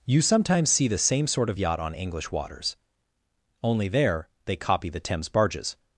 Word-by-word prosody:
You 140 +5 +4
sometimes 180 -6 +4
see 135 - +5
the 105 - -2
same 140 +3 +3
sort 120 -4 +1
of 100 -3 -4
yacht 85 -4 -1
on 80 0 -5
English 85 -2 -7
waters, - - -5 0.9
only 110 -4 0
there 115 - +1 0.2
they - - -3
copy - - -1
the - - -8
Thames 80 -4 -5
barges. 110 -2 0
110 Hz, 180 wpm, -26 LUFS, 85-140 Hz, 0.9 s, see